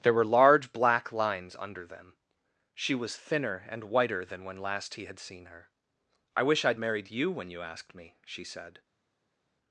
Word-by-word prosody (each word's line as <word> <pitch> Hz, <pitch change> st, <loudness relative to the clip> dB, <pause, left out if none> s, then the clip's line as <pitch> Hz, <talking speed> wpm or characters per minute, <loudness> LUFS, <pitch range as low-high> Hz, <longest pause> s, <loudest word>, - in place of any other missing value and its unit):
There 120 Hz, -, +5 dB
were 115 Hz, 0 st, +3 dB
large 130 Hz, +4 st, +7 dB
black 120 Hz, -1 st, +2 dB
lines 105 Hz, -5 st, -3 dB
under 100 Hz, -3 st, -11 dB
them. -, -, -20 dB, 0.6 s
She 140 Hz, -, -2 dB
was 120 Hz, -4 st, -6 dB
thinner 135 Hz, -, -4 dB
and 115 Hz, 0 st, -10 dB
whiter 110 Hz, -3 st, 0 dB
than 90 Hz, +1 st, -13 dB
when 95 Hz, 0 st, -12 dB
last 100 Hz, +1 st, -7 dB
he -, -, -12 dB
had -, -, -16 dB
seen 90 Hz, -2 st, -15 dB
her. 85 Hz, -1 st, -22 dB, 0.7 s
"I -, -, +2 dB
wish 150 Hz, +5 st, +2 dB
I'd -, -, +2 dB
married 110 Hz, -3 st, -4 dB
you 125 Hz, +10 st, -2 dB
when 90 Hz, -, -8 dB
you 85 Hz, 0 st, -12 dB
asked 80 Hz, -1 st, -13 dB
me," 85 Hz, -1 st, -22 dB
she -, -, -12 dB
said. -, -, -14 dB
105 Hz, 185 wpm, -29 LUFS, 90-120 Hz, 0.7 s, large